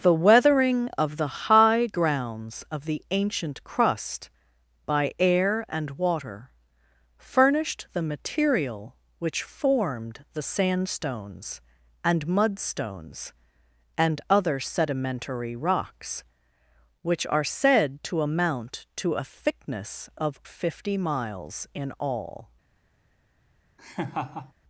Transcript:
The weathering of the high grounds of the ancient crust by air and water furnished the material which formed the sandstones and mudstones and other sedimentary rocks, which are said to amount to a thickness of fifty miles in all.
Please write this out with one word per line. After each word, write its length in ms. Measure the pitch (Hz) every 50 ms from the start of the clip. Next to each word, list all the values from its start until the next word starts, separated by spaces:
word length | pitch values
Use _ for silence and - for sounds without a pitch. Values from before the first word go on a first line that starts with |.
The 120 | - 180 165
weathering 760 | 160 165 196 220 247 240 294 285 269 262 254 254 247 240 240 -
of 200 | - 156 147 151
the 280 | 151 156 147 - - -
high 400 | - 220 220 220 220 226 233 240
grounds 800 | 220 - 175 170 156 147 139 127 117 113 110 110 110 - - - _
of 140 | 156 147 143
the 180 | 156 156 151 - _
ancient 520 | 180 196 202 208 - - 180 151 135 - _
crust 680 | - - - 240 180 113 104 - - - - - - _ _ _ _ _ _ _ _ _ _ _
by 240 | - 151 147 147 139 - -
air 440 | 180 185 180 180 185 196 214 226 226 -
and 220 | - 160 156 143
water 580 | 139 147 180 180 170 156 139 123 98 104 123 - _ _ _ _ _ _ _ _ _ _ _ _ _ _
furnished 640 | - - - 262 262 269 285 302 311 - - - - _ _
the 80 | 180
material 920 | 165 156 151 - _ - - - 302 302 269 185 147 127 110 101 104 127 _ _ _ _ _ _
which 240 | 170 165 - - -
formed 840 | - - - - 269 277 254 202 151 131 113 113 117 113 - - _ _
the 80 | 156
sandstones 1200 | 143 - - - 190 185 185 180 185 - - - - 143 123 110 98 104 92 90 - - - - _ _ _ _ _ _ _ _ -
and 220 | 175 170 165 143
mudstones 1080 | 156 180 196 214 220 196 - - - - - 131 107 98 90 80 78 - - - - _ _ _ _ _ _ _ _ _ _ _ _ _
and 260 | - 160 160 156 - -
other 320 | _ 196 202 185 175 139 135
sedimentary 960 | - - - - 160 151 139 131 131 131 127 120 - - 131 120 120 117 120
rocks, 680 | 117 135 175 190 147 - - _ _ - - - - - _ _ _ _ _ _ _ _ _ _ _ _ _ _ _ _
which 240 | 170 175 - -
are 160 | - - 151 143
said 600 | - - - - 269 277 226 160 135 135 143 -
to 160 | - 185 160
amount 680 | 151 147 151 170 175 170 143 123 117 120 - - - _ _
to 180 | - - 175 143
a 100 | 95 135
thickness 840 | - - - _ 311 - _ - - 127 98 110 - - - - - _
of 240 | - 156 151 139 - _
fifty 520 | - - - - 170 - - _ 208 196
miles 720 | 196 185 160 147 135 120 110 104 92 80 76 - - - - _
in 180 | 143 139 139 -
all. 580 | _ 135 139 127 110 90 - - - - - _ _ _ _ _ _ _ _ _ _ _ _ _ _ _ _ _ _ _ _ _ _ _ _ _ _ - - - - 160 127 - 156 135 - - 156 - - _ _ _